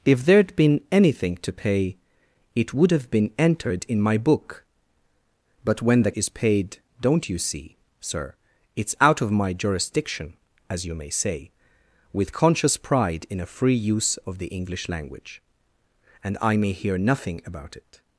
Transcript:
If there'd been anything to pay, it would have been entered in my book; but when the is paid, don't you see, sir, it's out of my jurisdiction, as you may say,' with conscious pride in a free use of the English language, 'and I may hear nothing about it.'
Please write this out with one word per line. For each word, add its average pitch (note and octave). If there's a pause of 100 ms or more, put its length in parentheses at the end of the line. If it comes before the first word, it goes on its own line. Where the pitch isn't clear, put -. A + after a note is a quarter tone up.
If C3
there'd F#3+
been D3 (100)
anything C#3+
to -
pay, G2 (580)
it A#2
would D#3
have D#3
been G#2+
entered D3+
in A2
my G#2+
book; - (960)
but A2
when A#2+
the G#2
is -
paid, G2+ (240)
don't D3+
you F2+
see, - (240)
sir, C#2+ (400)
it's -
out D3
of G#2+
my G2+
jurisdiction, F#2+ (340)
as F2+
you E2
may D2
say,' D#2 (640)
with F#2+
conscious D#3+
pride F#2+
in F#2+
a E2+
free C3
use G#2+
of F#2
the F#2
English F2+
language, D2+ (800)
'and G2+
I G#2+
may G#2
hear F#2+
nothing G2
about D#2
it.' - (160)